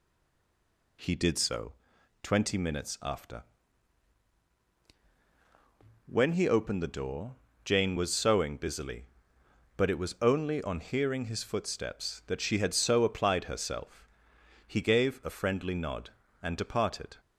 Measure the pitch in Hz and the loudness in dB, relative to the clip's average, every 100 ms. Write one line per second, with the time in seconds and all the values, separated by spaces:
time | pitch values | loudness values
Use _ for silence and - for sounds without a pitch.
0 | _ _ _ _ _ _ _ _ _ _ | _ _ _ _ _ _ _ _ _ _
1 | - 82 85 78 - 58 55 - _ _ | -4 2 2 2 -2 -4 -8 -16 _ _
2 | _ _ - 104 107 98 85 73 - - | _ _ 0 2 2 0 0 -2 -6 -8
3 | 71 67 - 57 - _ _ _ _ _ | -6 -8 -10 -16 -16 _ _ _ _ _
4 | _ _ _ _ _ _ _ _ _ _ | _ _ _ _ _ _ _ _ _ _
5 | _ _ _ _ _ _ _ _ - _ | _ _ _ _ _ _ _ _ -20 _
6 | - 107 143 170 185 110 104 101 80 71 | -2 2 4 4 4 4 2 -2 -2 -4
7 | 65 69 113 131 _ _ - 98 95 92 | -6 -6 -8 -14 _ _ 2 4 4 2
8 | 87 - 113 104 76 73 80 76 67 58 | 0 2 4 4 2 -2 -6 -4 -8 -10
9 | 64 _ _ _ _ _ _ - 95 82 | -14 _ _ _ _ _ _ 0 0 2
10 | 90 - 120 143 151 151 98 87 - 131 | -2 2 4 4 0 -4 -4 -6 -4 -2
11 | 139 131 113 110 - 104 - - 62 - | -2 -2 -4 -8 -4 -6 -4 -8 -8 -8
12 | - - - 92 - 104 98 - - 120 | -10 -10 -6 -4 0 2 2 0 4 4
13 | 113 - 101 92 - 65 - 60 - - | 4 2 2 2 -2 -8 -6 -6 -8 -20
14 | - _ _ _ - - _ 110 107 113 | -20 _ _ _ -20 -20 _ -2 4 4
15 | 131 - 82 - 98 95 90 90 78 60 | 4 -2 -10 -2 -2 0 -2 -2 -2 -6
16 | 60 _ _ _ 87 85 101 120 104 - | -10 _ _ _ -6 -4 -2 0 0 -2
17 | - - _ | -14 -16 _